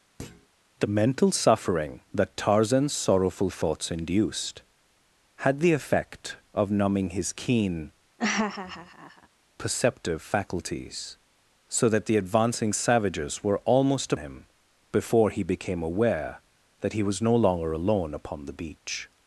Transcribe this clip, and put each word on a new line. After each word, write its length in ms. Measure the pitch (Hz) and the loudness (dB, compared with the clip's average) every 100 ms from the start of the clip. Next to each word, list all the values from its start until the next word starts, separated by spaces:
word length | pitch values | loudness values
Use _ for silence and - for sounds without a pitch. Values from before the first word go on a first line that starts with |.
| _ _ - - _ _ _ _ | _ _ -18 -18 _ _ _ _
The 60 | 101 | 0
mental 460 | 104 113 131 196 | 2 2 4 2
suffering 720 | - - 110 - 85 76 62 _ | 4 4 4 2 -2 -2 -10 _
that 220 | 98 92 - | -2 -2 0
Tarzan's 560 | - 104 110 131 143 | 2 4 4 2 0
sorrowful 580 | - - 95 92 - 95 | -2 2 4 2 0 -4
thoughts 400 | - 85 76 - | 0 -2 -2 -4
induced 720 | 85 82 95 87 - - - _ _ _ _ _ _ _ - | -6 0 0 0 -2 -10 -12 _ _ _ _ _ _ _ -2
had 200 | 139 139 | 0 2
the 140 | 170 | 2
effect 640 | 151 - 85 - - - - _ | 2 2 0 0 -12 -14 -16 _
of 160 | - 101 | -2 0
numbing 400 | 101 98 98 95 | 2 2 2 0
his 220 | 92 87 | -4 -6
keen, 580 | - - 120 98 85 73 _ _ _ 208 208 214 208 185 170 175 - - - - _ _ - | -6 0 0 2 -2 -8 _ _ _ -4 -2 -4 -6 -12 -14 -18 -20 -20 -20 -20 _ _ -10
perceptive 640 | - - 127 - 104 80 | -6 0 0 0 -4 -4
faculties, 960 | - 104 95 90 - 76 64 - - - _ _ _ _ _ | -2 -2 -2 -6 -6 -10 -10 -14 -14 -18 _ _ _ _ _
so 220 | - 120 | 2 4
that 160 | 107 | 2
the 120 | - 107 | 2 0
advancing 560 | 92 110 113 - 110 | 2 2 2 0 -2
savages 680 | - - 120 101 82 73 - | 0 2 2 2 -4 -8 -4
were 140 | 104 101 | -2 0
almost 480 | - 127 135 135 - 131 | 2 2 4 0 -2 -4
him 320 | 73 65 - _ _ _ _ | -6 -14 -20 _ _ _ _
before 400 | 107 - 117 104 | -2 2 4 4
he 140 | - | 0
became 400 | 87 90 - 87 | -4 -4 -4 -4
aware 560 | 82 90 113 85 67 - _ _ _ _ | -4 0 0 0 -4 -10 _ _ _ _
that 140 | 101 | -4
he 100 | 110 | -2
was 180 | 101 95 | -2 0
no 140 | 117 117 | 2 4
longer 340 | 110 90 80 | 4 2 -2
alone 420 | 80 92 104 80 | -2 0 0 -2
upon 340 | 73 - 78 71 | -8 -10 -10 -10
the 60 | |
beach. 560 | 71 80 - - - - _ | -10 -12 -12 -10 -10 -12 _